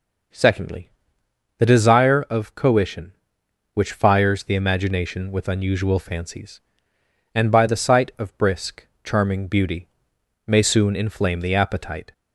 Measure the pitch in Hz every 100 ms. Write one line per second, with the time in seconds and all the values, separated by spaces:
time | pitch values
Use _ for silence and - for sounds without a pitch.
0 | _ _ _ - 123 104 87 80 - _
1 | _ _ _ _ _ _ 117 123 110 117
2 | 131 139 143 113 104 - 139 110 92 -
3 | 87 _ _ _ _ _ _ - 98 -
4 | 104 98 101 98 - 98 95 92 98 92
5 | 90 95 95 95 95 92 95 95 95 95
6 | - 85 82 - 101 - _ _ _ _
7 | _ _ _ 113 113 113 113 113 - 123
8 | - - 107 _ 101 90 - - _ _
9 | - 107 101 95 95 104 92 87 - _
10 | _ _ _ _ - 107 107 113 101 98
11 | 107 - 95 87 90 95 98 - - 85
12 | - _ _